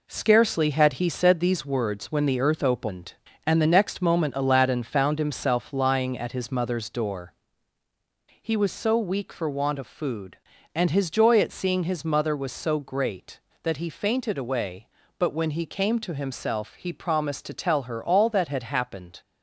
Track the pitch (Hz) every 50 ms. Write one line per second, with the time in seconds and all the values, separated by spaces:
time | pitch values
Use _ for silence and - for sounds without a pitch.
0 | _ _ - - - - 214 220 233 - - 170 156 151 131 156 151 151 - -
1 | 180 170 - - - 180 180 160 170 180 185 165 - 143 139 131 120 104 104 101
2 | - - 156 147 147 143 131 123 131 147 156 - 143 131 127 - - 110 92 90
3 | 90 - - _ _ - - _ _ 156 160 165 156 160 170 185 208 - - -
4 | 180 170 170 175 165 143 - 135 135 135 131 131 131 127 127 123 120 - - 139
5 | 139 147 151 143 151 147 139 - - 139 123 120 - - - 135 131 131 135 131
6 | 131 127 127 - 120 120 - 127 120 - 131 127 120 113 120 117 110 - - 123
7 | 113 104 98 90 90 - _ _ _ _ _ _ _ _ _ _ _ _ _ _
8 | _ _ _ _ _ _ _ _ _ - 226 208 208 190 - - - 220 220 233
9 | 214 170 190 202 202 - - - 170 151 139 139 143 147 147 135 131 - - -
10 | 151 139 120 104 98 92 - _ _ _ _ - _ _ _ 160 175 160 147 196
11 | 190 160 - 214 220 233 240 220 170 - - - - 185 185 185 170 170 185 151
12 | - 160 151 151 147 156 151 139 135 127 - - - 165 156 151 139 - 131 135
13 | 135 120 98 90 _ - - _ _ _ _ _ - 165 160 143 175 165 - -
14 | - 202 240 262 - 226 185 143 123 117 131 120 107 95 90 98 - _ _ _
15 | _ _ _ _ 175 151 117 160 160 160 147 165 165 - - - 196 208 233 226
16 | 220 - 156 135 143 135 131 - - 139 117 107 107 - - - - 180 160 _
17 | - 180 160 156 151 147 139 - - - - - - 185 160 143 127 123 117 113
18 | - - 180 196 214 233 - 196 175 135 143 127 117 107 135 131 127 _ - 95
19 | 90 87 - - _ _ _ _